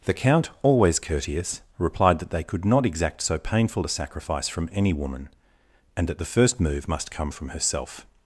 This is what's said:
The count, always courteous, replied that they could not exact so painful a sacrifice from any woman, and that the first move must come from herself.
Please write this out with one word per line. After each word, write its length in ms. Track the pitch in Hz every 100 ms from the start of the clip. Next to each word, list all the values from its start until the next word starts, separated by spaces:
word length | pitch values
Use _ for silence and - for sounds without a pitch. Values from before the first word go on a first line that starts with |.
The 100 | -
count, 340 | - 131 160 160 -
always 340 | 139 131 92 80
courteous, 640 | - 76 - 73 - - _ -
replied 400 | 85 - 92 82
that 120 | 87
they 120 | 85
could 220 | - 92
not 220 | 98 131 123
exact 340 | 82 82 -
so 160 | - 82
painful 480 | - 110 113 -
a 40 | 78
sacrifice 580 | - 73 - - 76 -
from 200 | - 82
any 200 | 98 98
woman, 360 | 76 69 65 69 _ _ _ _ _ _
and 120 | - 85
that 100 | -
the 160 | -
first 260 | 123 123 -
move 280 | 80 71 -
must 240 | 80 -
come 180 | - 76
from 200 | - 69
herself. 580 | 73 - 73 64 - - _